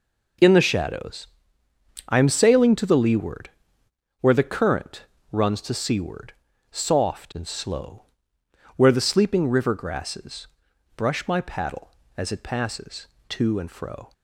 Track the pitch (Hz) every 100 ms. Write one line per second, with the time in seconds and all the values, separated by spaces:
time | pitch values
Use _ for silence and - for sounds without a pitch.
0 | _ _ _ _ 180 180 175 98 69 -
1 | - - - _ _ _ _ _ _ -
2 | - 120 139 - 220 254 240 220 190 151
3 | 117 113 90 - - _ _ _ _ _
4 | _ _ 131 127 135 - 220 113 - -
5 | _ _ _ 107 104 104 - 120 - 107
6 | 82 - - _ _ _ _ - - 151
7 | 104 - - 85 87 - - 76 - -
8 | _ _ _ _ _ _ _ - 131 123
9 | - 190 208 185 147 127 123 101 87 67
10 | - - - - - _ _ _ _ -
11 | 113 147 - 175 - - 78 - - _
12 | _ - 92 104 - 120 117 - - -
13 | - _ _ - 113 104 87 - - -
14 | - _